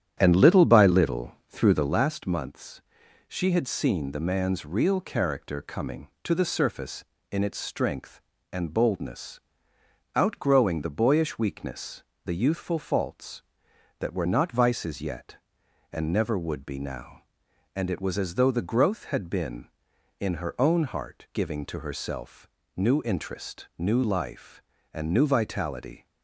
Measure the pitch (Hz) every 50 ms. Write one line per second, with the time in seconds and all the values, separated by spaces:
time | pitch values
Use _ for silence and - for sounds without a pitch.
0 | _ _ _ - 101 90 85 92 107 165 190 190 165 110 117 110 101 95 87 92
1 | 82 69 62 60 62 - - _ _ _ - - - 104 90 78 73 69 82 104
2 | 127 156 - - - 98 87 80 73 69 - - - - - - _ _ _ _
3 | _ _ _ _ _ _ - - 180 185 175 175 135 - - - - 135 101 82
4 | 71 69 69 76 80 90 95 95 92 95 95 85 - 73 82 104 143 185 196 185
5 | - - - 123 92 80 71 69 _ - 73 71 - - - 98 78 64 62 -
6 | 71 - _ _ _ - 170 165 185 - - - 151 113 - - 67 67 - -
7 | - _ _ _ _ _ - 98 101 101 - - - - - - 127 104 73 67
8 | - - - - _ _ _ _ _ _ - 92 87 78 80 110 120 117 98 -
9 | 73 64 58 - - - - - _ _ _ _ _ _ _ _ _ _ _ _
10 | _ _ _ 127 156 214 - _ - 139 139 135 117 98 85 80 73 80 73 76
11 | 113 127 147 160 160 - - - 113 101 - - - 67 - - - - - -
12 | _ _ _ _ _ 92 87 87 110 143 165 - - - 170 156 - - 147 120
13 | 73 67 - _ - - - - _ _ _ _ _ _ _ _ _ _ _ _
14 | - 80 80 92 85 87 101 127 165 175 - 123 120 123 117 - - 85 73 -
15 | 76 73 62 58 - - - _ _ _ _ _ _ _ _ _ _ _ - -
16 | 80 78 87 104 110 107 113 92 85 80 76 71 69 - 69 67 69 69 65 62
17 | 58 - - - _ _ _ _ _ _ _ _ _ _ _ 95 95 87 90 -
18 | 90 95 87 101 98 87 87 113 127 135 113 120 90 85 113 117 135 180 220 -
19 | - - - 123 92 85 104 92 80 64 58 60 - _ _ _ _ _ _ _
20 | _ _ _ _ 98 95 87 80 87 82 - - 127 156 170 175 156 120 - 76
21 | 60 58 - _ - _ _ - 92 78 78 73 71 - - 82 69 73 69 -
22 | - - 73 62 60 - - - - _ _ _ _ _ _ - 95 113 135 151
23 | - 120 98 80 - - - - - - - - - _ _ - 85 98 113 127
24 | 127 110 98 90 76 60 57 - - - - - _ _ _ _ _ _ - 78
25 | 78 80 87 113 151 139 139 120 110 - - 101 85 76 67 60 - 60 58 58
26 | _ _ _ _